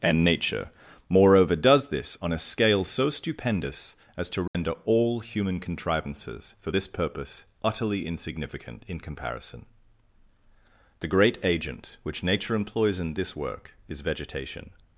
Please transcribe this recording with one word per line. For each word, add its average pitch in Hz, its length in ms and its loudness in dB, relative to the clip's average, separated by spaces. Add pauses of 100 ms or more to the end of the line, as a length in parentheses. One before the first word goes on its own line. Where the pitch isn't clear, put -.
And 82 220 4
nature, 76 460 0 (400)
moreover, 95 460 8
does 127 340 4
this - 320 -4
on 85 120 -2
a 80 60 -4
scale 107 440 2
so 131 260 0
stupendous 107 880 -4 (220)
as 87 140 -2
to 95 100 -2
render 87 300 -2 (140)
all 117 340 4
human 98 400 -2
contrivances 78 1000 -6
for - 120 -6
this 95 180 0
purpose - 580 -6 (200)
utterly 104 420 0
insignificant 71 800 -8
in 82 140 -8
comparison. 60 640 -10 (1400)
The 82 80 -6
great 101 340 4
agent 82 600 -2
which - 180 -6
nature 101 320 0
employs 104 440 0
in 82 160 -4
this 92 200 -4
work 67 400 -8 (140)
is 73 120 -8
vegetation. 73 680 -6 (260)